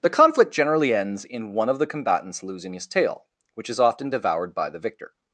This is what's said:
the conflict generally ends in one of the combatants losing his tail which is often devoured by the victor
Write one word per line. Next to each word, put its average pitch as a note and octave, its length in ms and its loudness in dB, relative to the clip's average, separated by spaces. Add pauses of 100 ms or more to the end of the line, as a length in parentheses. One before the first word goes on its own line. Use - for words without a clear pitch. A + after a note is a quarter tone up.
the B3+ 80 2
conflict B3+ 440 6
generally D3+ 400 2
ends G2 320 -2
in A2 280 -10
one A2 160 0
of C3+ 80 0
the D3 100 0
combatants G2 540 -2
losing F#2+ 320 -10
his F2+ 140 -14
tail B2+ 380 -2 (280)
which - 160 -12
is A#2 100 -6
often B2+ 300 2
devoured F2+ 460 -2
by D#2 160 -4
the E2 100 -14
victor - 320 -10 (220)